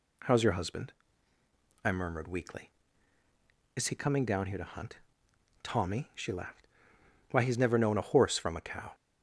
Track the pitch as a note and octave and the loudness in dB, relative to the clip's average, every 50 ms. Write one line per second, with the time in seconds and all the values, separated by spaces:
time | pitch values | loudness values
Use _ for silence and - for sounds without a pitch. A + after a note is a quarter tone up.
0 | _ _ _ _ - - B2 A#2 A2+ G#2+ F2+ F2+ E2+ - - - - - - _ | _ _ _ _ 2 4 4 6 6 4 2 0 -6 -6 -8 -8 -10 -10 -14 _
1 | _ _ _ _ _ _ _ _ _ _ _ _ _ _ _ _ - G#2+ F#2 F#2 | _ _ _ _ _ _ _ _ _ _ _ _ _ _ _ _ -2 -2 0 0
2 | F2+ F2 E2 D#2+ D#2+ F2 F2+ F2+ - - - - - _ _ _ _ _ _ _ | -2 -4 -6 -8 -8 -6 -6 -6 -6 -6 -14 -14 -16 _ _ _ _ _ _ _
3 | _ _ _ _ _ _ _ _ _ _ _ _ _ _ _ B2+ - - A#2+ - | _ _ _ _ _ _ _ _ _ _ _ _ _ _ _ -6 -4 -4 -4 -2
4 | - C#3+ C#3+ C#3 C3 A2+ G2+ F#2+ F#2+ F#2 G2+ F2+ F2 - - E2+ - A2+ - - | -2 0 2 2 2 2 0 0 0 -2 -4 -8 -8 -10 -10 -12 -12 -12 -14 -20
5 | - _ _ _ _ _ _ _ _ _ _ _ - - - A#2+ F#2+ F2+ G2+ A#2+ | -20 _ _ _ _ _ _ _ _ _ _ _ -12 -2 0 0 0 0 -2 -4
6 | D3 - _ - - - G2+ F2+ F#2 - - - _ _ _ _ - - - _ | -6 -8 _ -10 -6 -6 -6 -6 -8 -10 -14 -18 _ _ _ _ -20 -20 -20 _
7 | _ - _ _ _ _ - C3 A#2 B2+ A#2+ A#2 C3 A#2 A#2+ A#2 A2+ G#2+ G#2+ G2+ | _ -20 _ _ _ _ 0 0 2 2 2 2 4 4 4 4 4 4 2 0
8 | - - - C#3 A2 - - - - E2+ E2 E2 _ - - - - - - _ | -2 4 6 6 6 6 2 -4 -4 -4 -6 -4 _ -10 -12 -12 -12 -14 -18 _
9 | _ _ _ _ | _ _ _ _